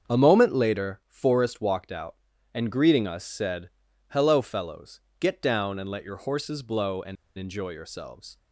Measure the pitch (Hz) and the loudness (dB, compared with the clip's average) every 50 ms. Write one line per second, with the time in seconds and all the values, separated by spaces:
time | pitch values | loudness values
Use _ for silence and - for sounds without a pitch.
0 | _ - 117 123 139 151 185 220 247 196 139 131 117 110 107 98 98 98 98 _ | _ 0 2 6 8 8 10 8 6 6 4 2 2 2 0 0 -4 -6 -8 _
1 | _ _ _ - - 131 123 123 123 120 - - 107 101 95 92 - - 95 80 | _ _ _ -2 0 2 4 4 2 0 -2 -4 -2 -2 -2 -2 -4 -8 -10 -10
2 | 78 82 - _ _ _ _ _ _ _ _ 117 117 110 104 131 151 165 156 127 | -10 -12 -14 _ _ _ _ _ _ _ _ -6 -4 -2 0 4 4 6 6 4
3 | 107 95 85 90 - - - - 107 92 90 87 87 - _ _ _ _ _ _ | 2 -2 -6 -8 -10 -14 -8 -6 -4 -4 -4 -6 -10 -16 _ _ _ _ _ _
4 | _ _ - 139 143 156 156 143 120 - - 101 90 82 80 - - - - _ | _ _ -2 0 2 4 2 2 0 -2 -6 -8 -6 -8 -12 -14 -18 -20 -20 _
5 | _ _ _ _ - 185 185 _ - 139 117 107 101 98 98 95 95 98 98 104 | _ _ _ _ -2 -2 -2 _ -2 -2 0 0 -2 -4 -4 -6 -8 -8 -8 -10
6 | - 98 98 - - 135 139 143 - - 151 147 131 113 113 107 101 98 95 95 | -10 -12 -14 -10 -6 -6 -6 -6 -6 -8 -10 -12 -8 -4 -4 -2 -2 -2 -4 -6
7 | - 95 95 _ _ _ _ 98 95 92 90 104 95 90 82 76 80 - - 87 | -8 -10 -14 _ _ _ _ -12 -12 -8 -8 -8 -8 -8 -10 -12 -14 -14 -14 -14
8 | 78 64 60 55 - - - _ _ _ | -14 -14 -16 -18 -20 -20 -20 _ _ _